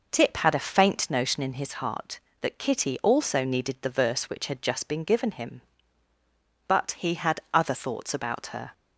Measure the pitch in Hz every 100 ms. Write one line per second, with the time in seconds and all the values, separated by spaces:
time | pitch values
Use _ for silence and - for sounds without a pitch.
0 | _ - 320 - 160 143 - - 196 -
1 | - 131 131 - 135 127 139 - 123 -
2 | - - _ _ - _ - 269 139 127
3 | 202 269 - 139 131 127 127 127 131 127
4 | 120 127 - - - 139 - 123 - 156
5 | 160 226 240 - 120 123 _ _ _ _
6 | _ _ _ _ _ _ - 190 - -
7 | 175 160 165 160 _ 165 160 131 135 113
8 | - 135 120 117 - 113 131 _ _